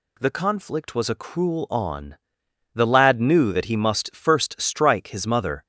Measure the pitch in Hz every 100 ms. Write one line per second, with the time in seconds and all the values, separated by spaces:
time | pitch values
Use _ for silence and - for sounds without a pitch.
0 | _ _ 131 - 190 208 - 151 - 120
1 | 117 113 - 170 180 165 143 117 92 73
2 | 73 - _ _ _ _ _ 113 117 127
3 | 135 120 120 170 113 90 95 110 110 107
4 | - - - 156 - - - - 151 107
5 | - 98 104 117 95 73